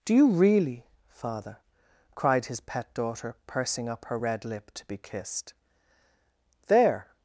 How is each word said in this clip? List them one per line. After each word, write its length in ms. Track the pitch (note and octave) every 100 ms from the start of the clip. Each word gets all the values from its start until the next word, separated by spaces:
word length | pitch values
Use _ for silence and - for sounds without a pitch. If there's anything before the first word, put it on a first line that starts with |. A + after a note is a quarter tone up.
Do 100 | -
you 120 | A#3 D4
really, 580 | E3+ G3 G#3 D3+ B2 - _ _
father?' 520 | - A#2+ A2 G#2 A2 _ _ _ _ _ -
cried 300 | C#3+ C3 -
his 140 | A#2+
pet 340 | - B2+ -
daughter, 420 | - A#2 A2+ A#2 - -
pursing 420 | C3 B2 - A#2
up 160 | A2+ -
her 120 | A#2
red 300 | A#2 A2 A2+
lip 260 | G#2+ - -
to 100 | -
be 120 | G2
kissed. 560 | - G#2 F2+ - - _ _ _ _ _ _ _ _ _ _ _ -
'There! 400 | A3 A3 G2 - _